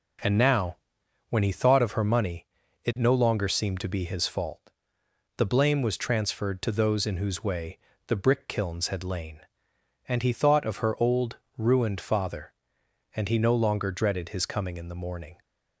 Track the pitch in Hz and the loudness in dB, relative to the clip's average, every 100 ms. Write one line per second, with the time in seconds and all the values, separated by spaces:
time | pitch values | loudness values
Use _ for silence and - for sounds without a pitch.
0 | _ _ 107 101 131 117 90 - _ _ | _ _ 0 4 4 4 0 -8 _ _
1 | _ _ _ 113 101 - 127 135 117 - | _ _ _ 0 0 2 4 4 4 0
2 | 104 117 98 85 _ _ _ _ - 127 | 2 2 0 -6 _ _ _ _ -6 0
3 | 120 127 117 110 98 - 104 92 95 95 | 2 4 2 2 0 -2 -2 -2 -4 -4
4 | 87 92 - - 82 - _ _ _ _ | -4 -4 -4 -4 -6 -10 _ _ _ _
5 | _ _ _ - 101 127 147 147 120 - | _ _ _ 0 2 4 4 2 0 -2
6 | - 113 107 - 101 95 - 104 107 107 | 0 0 0 -2 -4 -2 -2 2 2 2
7 | 107 90 101 90 107 90 82 - _ _ | 0 -2 -2 -2 -2 -4 -6 -12 _ _
8 | - 107 131 139 - - 90 85 - 92 | -4 2 2 2 -2 -4 -4 -4 -4 -4
9 | 92 90 80 78 - _ _ _ _ _ | -4 -6 -6 -14 -20 _ _ _ _ _
10 | - 123 123 117 147 147 113 101 110 - | -4 0 0 2 4 4 0 -2 -2 2
11 | 120 123 123 - _ - 113 127 113 95 | 0 2 -2 -8 _ -2 2 2 2 -4
12 | - 107 92 78 - _ _ _ _ _ | -2 -2 -2 -8 -12 _ _ _ _ _
13 | _ - 101 113 113 120 110 104 98 90 | _ -6 0 2 2 4 2 0 -2 0
14 | 107 92 85 95 - 104 92 85 85 87 | 0 0 -4 -6 -4 -4 -4 -6 -8 -6
15 | 90 87 80 82 _ _ _ _ | -6 -6 -10 -18 _ _ _ _